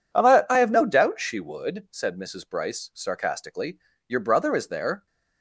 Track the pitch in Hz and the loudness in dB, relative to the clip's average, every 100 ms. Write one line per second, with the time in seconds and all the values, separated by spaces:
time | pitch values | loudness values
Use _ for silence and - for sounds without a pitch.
0 | _ - 240 269 - 254 240 233 233 135 | _ 4 6 6 6 2 4 2 4 4
1 | 233 - - 104 76 76 104 185 _ - | 2 0 -6 -8 -8 -8 -8 -8 _ -6
2 | 107 90 92 95 - 87 82 - - - | -6 -6 -12 -12 -8 -6 -6 -8 -14 -10
3 | - 90 87 73 - 90 139 185 _ _ | -8 -4 -4 -6 -10 -8 -8 -10 _ _
4 | _ 123 107 120 302 196 - 82 85 196 | _ -4 2 2 2 -4 -4 -6 -4 -6
5 | _ _ _ _ | _ _ _ _